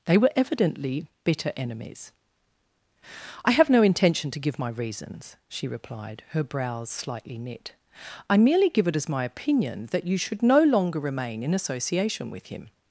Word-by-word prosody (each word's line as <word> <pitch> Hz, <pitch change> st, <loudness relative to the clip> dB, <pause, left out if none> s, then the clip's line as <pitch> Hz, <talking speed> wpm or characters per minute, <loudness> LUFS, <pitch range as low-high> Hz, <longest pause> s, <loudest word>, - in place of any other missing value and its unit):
They 170 Hz, +3 st, +6 dB
were 260 Hz, +6 st, +5 dB
evidently 160 Hz, -, -1 dB, 0.2 s
bitter 165 Hz, -3 st, -1 dB
enemies. 120 Hz, -3 st, -10 dB, 1.3 s
"I -, -, +5 dB
have 315 Hz, +4 st, +6 dB
no 245 Hz, -4 st, +7 dB
intention 175 Hz, -7 st, +3 dB
to 150 Hz, -, -7 dB
give 150 Hz, -2 st, -3 dB
my 120 Hz, -, -4 dB
reasons," 115 Hz, -2 st, -9 dB
she -, -, -7 dB
replied, 110 Hz, 0 st, -11 dB
her 155 Hz, -2 st, -2 dB
brows 125 Hz, -4 st, -6 dB
slightly 115 Hz, +1 st, -8 dB
knit. 120 Hz, 0 st, -12 dB, 0.5 s
"I 200 Hz, -, +4 dB
merely 340 Hz, -, +6 dB
give 215 Hz, -, +2 dB
it 170 Hz, -, 0 dB
as 150 Hz, -2 st, -2 dB
my 135 Hz, -5 st, -3 dB
opinion 205 Hz, -, -2 dB
that 175 Hz, -1 st, -2 dB
you 190 Hz, +1 st, 0 dB
should 205 Hz, +4 st, -4 dB
no 265 Hz, +6 st, +7 dB
longer 190 Hz, -, +2 dB
remain 130 Hz, -6 st, -5 dB
in 155 Hz, +7 st, -1 dB
association 190 Hz, -, -2 dB
with -, -, -14 dB
him." -, -, -14 dB
155 Hz, 165 wpm, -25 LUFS, -, 1.3 s, no